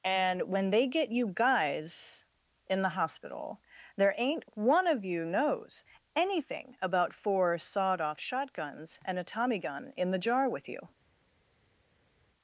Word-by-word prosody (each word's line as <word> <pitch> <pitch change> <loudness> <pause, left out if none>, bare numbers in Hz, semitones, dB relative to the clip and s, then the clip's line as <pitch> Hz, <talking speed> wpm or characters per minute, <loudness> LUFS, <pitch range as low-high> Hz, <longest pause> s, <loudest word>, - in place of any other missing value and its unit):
And 185 -1 +2
when 195 0 0
they 230 +6 +5
get 290 -1 0
you 240 0 +1
guys 175 - +1 0.4
in 190 0 +1
the 190 -4 0
hospital 150 -8 -4 0.4
there 195 0 +5
ain't 275 +7 0
one 280 +13 +5
of 295 -11 +2
you 175 -3 -2
knows 300 - 0 0.3
anything 315 -7 -1
about 185 -2 +2
four 185 -4 +1
sawed 190 +1 +2
off 150 -1 -2
shotguns 160 - -5
and 185 -1 -3
a 180 - -5
tommy 230 +2 0
gun 260 +9 -7
in 180 0 0
the 190 - +1
jar 245 +7 +3
with - - -5
you. - - -10
195 Hz, 145 wpm, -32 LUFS, 180-255 Hz, 0.4 s, they